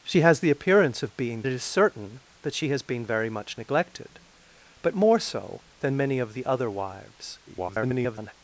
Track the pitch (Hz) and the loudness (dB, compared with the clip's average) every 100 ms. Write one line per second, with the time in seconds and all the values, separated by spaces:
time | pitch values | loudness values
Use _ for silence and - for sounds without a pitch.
0 | - 185 165 160 170 143 - 196 156 113 | 0 6 6 6 4 2 4 4 4 0
1 | 117 - 120 117 131 127 - - 202 113 | -8 -4 -6 -4 -4 -4 -2 2 2 0
2 | 101 127 _ - 151 - 160 139 - 123 | -14 -14 _ -10 -8 -4 -2 -2 -4 -6
3 | 113 110 113 110 104 - 113 143 180 - | -2 -2 -2 -6 -8 -12 -2 0 0 -8
4 | - - - _ - - - - 170 - | -18 -20 -20 _ -20 -20 -20 -4 -2 4
5 | 214 226 - 113 98 - - _ 143 139 | 4 4 2 -8 -8 -14 -16 _ -2 0
6 | 139 131 117 113 127 131 120 101 98 95 | 0 0 -2 -4 -2 -2 -2 -4 -6 -10
7 | - - - - - - 90 101 127 127 | -18 -18 -18 -16 -14 -8 -4 -2 -2 0
8 | 120 110 107 - | -2 -4 -14 -16